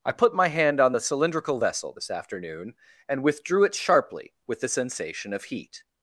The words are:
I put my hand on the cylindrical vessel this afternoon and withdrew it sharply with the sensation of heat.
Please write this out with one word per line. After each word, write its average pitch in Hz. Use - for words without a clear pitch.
I -
put 226
my 185
hand 151
on 127
the 117
cylindrical 151
vessel 87
this -
afternoon 87
and 135
withdrew 175
it -
sharply -
with 117
the 127
sensation 104
of 101
heat. -